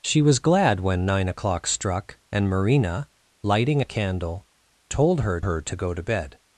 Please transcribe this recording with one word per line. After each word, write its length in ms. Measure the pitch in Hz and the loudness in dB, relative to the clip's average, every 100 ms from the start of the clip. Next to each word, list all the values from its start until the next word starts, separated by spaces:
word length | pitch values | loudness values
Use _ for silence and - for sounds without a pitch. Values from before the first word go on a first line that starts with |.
She 180 | - 156 | 2 4
was 180 | 147 131 | 4 4
glad 400 | 156 185 170 98 | 4 4 4 2
when 260 | 95 92 | 0 0
nine 220 | 92 98 92 | 2 0 -2
o'clock 400 | - 104 87 - | -2 -4 -2 -4
struck 500 | - 98 92 - - _ | -4 -2 -4 -8 -20 _
and 180 | 104 98 | -2 0
Marina, 580 | 95 98 143 92 87 147 _ _ _ | 0 2 2 2 -4 -8 _ _ _
lighting 380 | 101 104 120 143 | 0 0 2 0
a 60 | |
candle, 600 | 123 - 98 92 85 95 _ _ _ _ _ | -2 -2 -2 -2 -6 -8 _ _ _ _ _
told 320 | - 156 175 | 0 2 2
her 200 | 110 87 | 0 -2
her 220 | 95 82 | -2 -2
to 140 | - | -4
go 180 | 90 92 | -6 -4
to 100 | 87 | -6
bed. 360 | 92 107 76 - _ | -4 -4 -4 -14 _